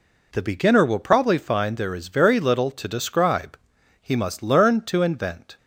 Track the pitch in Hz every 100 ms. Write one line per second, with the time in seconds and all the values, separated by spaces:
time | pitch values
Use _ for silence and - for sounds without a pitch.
0 | _ _ _ - 101 92 190 240 139 104
1 | - 233 254 170 - 107 104 110 101 90
2 | 85 139 185 247 139 123 131 - 101 120
3 | - 170 180 98 73 - _ _ _ _
4 | - 127 92 - 107 143 220 226 - 175
5 | 175 147 92 82 - -